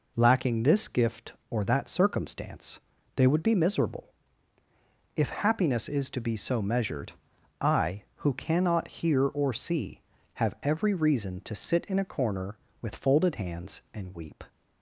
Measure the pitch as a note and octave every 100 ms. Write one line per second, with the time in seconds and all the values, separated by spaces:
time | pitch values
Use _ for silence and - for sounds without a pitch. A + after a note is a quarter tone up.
0 | _ - A#2 B2+ B2+ A2+ B2 G#3 - B2
1 | A#2 - - - _ A2 G2 C3 - -
2 | G3+ - D#2+ - - F2 - - _ _
3 | _ - B2+ D3+ A3 G#3+ E3+ F3 A2+ -
4 | - _ _ _ _ _ _ _ _ _
5 | _ - C#3 - G3+ A3+ E3+ A#2+ - C#3+
6 | C3+ C3 A#2 A2+ - A#2+ G2+ B2 G#2+ D2
7 | C#2 - _ _ _ _ C#3+ D3 E2 G2+
8 | _ _ D3 C3 - E3 F3+ E3+ - -
9 | E3+ C3+ C3+ D3 C#3+ B2 - E3+ F#2+ -
10 | _ _ _ - A2 - C#3+ D#3 G#3 F#3
11 | D#3 C3 F#2+ F2+ - A2 - E3+ - F#3+
12 | F#3+ - A#2+ F#2+ F#2+ - _ _ G#2 -
13 | C3+ D3 F3+ - F#2 E2+ F2 - _ A2
14 | F#2 F#2 D#2 - - _ _ _